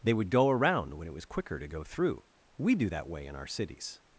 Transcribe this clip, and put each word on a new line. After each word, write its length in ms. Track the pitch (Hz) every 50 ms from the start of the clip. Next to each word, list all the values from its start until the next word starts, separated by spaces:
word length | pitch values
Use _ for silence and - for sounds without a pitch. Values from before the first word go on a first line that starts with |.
| -
They 100 | 117 117
would 180 | 110 107 92
go 180 | 127 123 131 139
around 460 | 135 120 131 170 185 135 80 67 -
when 120 | 76 82
it 60 | 82 69
was 120 | 80 -
quicker 340 | _ - 190 - - - -
to 80 | 139
go 160 | 73 78 80 76
through. 420 | - - - 175 170 80 - - _ _ _ _ _ _
We 180 | - 139 220 254
do 140 | 180 117 95
that 200 | 85 76 65 69
way 180 | 85 76 69
in 100 | 69 71
our 100 | 69 67
cities. 540 | - - - 107 76 - - - - - - _ _ _